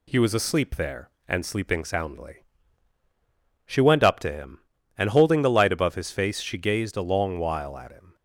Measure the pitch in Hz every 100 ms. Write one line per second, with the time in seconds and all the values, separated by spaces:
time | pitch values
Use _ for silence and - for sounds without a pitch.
0 | _ 131 117 113 - 160 131 - 73 64
1 | - _ - 90 85 104 92 85 80 85
2 | 80 67 71 - _ _ _ _ _ _
3 | _ _ _ _ _ _ _ - 135 151
4 | 107 - 85 73 69 67 _ _ _ -
5 | 101 127 156 156 135 117 101 90 90 -
6 | 85 - 98 - - 98 104 110 110 104
7 | 90 95 98 87 82 80 71 67 64 -
8 | 92 _